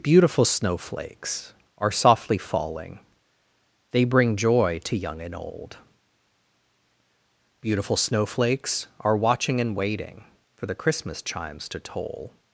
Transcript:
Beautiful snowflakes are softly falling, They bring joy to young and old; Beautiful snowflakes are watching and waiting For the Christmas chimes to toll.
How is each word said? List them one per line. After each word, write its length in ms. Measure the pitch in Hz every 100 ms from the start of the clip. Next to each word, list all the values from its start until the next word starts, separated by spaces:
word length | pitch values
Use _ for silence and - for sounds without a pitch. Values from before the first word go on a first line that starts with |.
Beautiful 420 | 143 170 175 -
snowflakes 1080 | 117 - 101 87 - - - - - - - _ _ _
are 160 | 107
softly 460 | - 127 117 - 104
falling, 640 | - - 78 80 85 92 _ _ _ _ _ _ _ _ _
They 140 | 123 123
bring 320 | 127 120 104
joy 420 | 113 120 92 82
to 120 | - 107
young 240 | 87 78
and 140 | 85
old; 420 | 85 82 82 - - _ _ _ _ _ _ _ _ _ _ _ _ _ _ _ _ _ _
Beautiful 380 | 110 104 - 107
snowflakes 880 | - 110 104 - 120 131 - - - _
are 140 | 107 107
watching 420 | 113 120 - 123
and 160 | 117 98
waiting 480 | 98 107 - - - _ _ _
For 100 | 113
the 80 |
Christmas 480 | 92 - 151 - 76
chimes 460 | - - 80 73 -
to 120 | 80
toll. 520 | - - 82 - 78 _ _